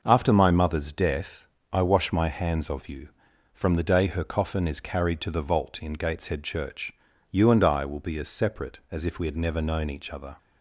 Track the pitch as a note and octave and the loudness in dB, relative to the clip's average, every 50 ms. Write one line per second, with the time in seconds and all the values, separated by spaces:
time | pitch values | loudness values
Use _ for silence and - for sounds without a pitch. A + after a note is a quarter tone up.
0 | _ A2 A#2 B2 - C#3 G#2+ G2+ G2 F2+ F2 F2 F2+ E2+ E2 D#2 C#2+ D2 D2 - | _ 6 4 6 6 6 6 8 8 8 6 6 4 4 2 -2 -4 -4 -2 0
1 | F#2 E2 C2+ D2 F2 - - - - _ _ _ _ _ - F#2 F#2 F2+ G2 F#2 | 0 0 0 -2 -6 -8 -14 -16 -20 _ _ _ _ _ -2 0 2 4 4 2
2 | - - - E2+ E2 D#2+ D2+ - F2+ E2+ E2+ D#2+ D2 - D2+ C2+ - - C#2 C2 | 2 0 0 0 0 0 -2 -2 -2 -2 -2 -2 -2 -4 -6 -8 -8 -12 -14 -14
3 | C2 - _ _ _ _ _ _ _ _ _ - - F#2 F2 E2 D#2+ F#2 F#2 F2+ | -16 -18 _ _ _ _ _ _ _ _ _ -2 0 2 2 2 2 2 4 4
4 | G2 F#2 - F2+ D#2+ - - G#2+ F#2+ - - G2 F2+ D#2+ C#2+ - - - - F2+ | 2 2 -2 -4 -6 -4 -2 -4 -4 -2 -2 -2 -2 -2 -2 -4 -8 -4 -2 0
5 | F2 F2 E2+ D#2+ - - D#2+ E2+ D2 C#2+ F2 D#2 C2+ - - - - D#2 D2+ D2+ | 0 0 -2 -2 -4 -4 -4 -4 -2 0 0 -2 -2 -4 -12 -12 -8 -8 -6 -4
6 | F2 E2 D#2+ D2+ - - E2 D2 D2 - - E2 C#2+ C2+ - - - - _ _ | -4 -4 -4 -6 -6 -8 -8 -8 -6 -8 -6 -6 -8 -8 -10 -12 -12 -12 _ _
7 | _ _ _ _ _ _ - F#2 G#2+ A#2 A#2 A2 F2+ D#2+ D2 C#2+ C#2+ C#2+ D2 D2 | _ _ _ _ _ _ 0 4 4 6 6 6 6 4 4 2 -2 -6 -8 -8
8 | - F2 D#2 D2+ D2 - - - A#2 G#2 - - C#2 B1+ - - _ _ F2 E2 | -8 -6 -6 -4 -4 -2 0 0 0 -2 -2 -6 -10 -10 -10 -18 _ _ -6 -4
9 | D#2+ F2 - - F2 D#2 D2 D#2+ E2 E2 D#2 D#2+ D#2 D#2 D#2+ D#2+ D#2 D2+ C#2+ C#2+ | -4 -4 -4 -2 -4 -4 -2 -2 -2 -2 -2 -2 -2 0 -2 -2 -2 -4 -6 -8
10 | - - D2+ C#2 C#2 C2+ C2+ _ _ _ _ _ | -10 -12 -12 -12 -12 -14 -16 _ _ _ _ _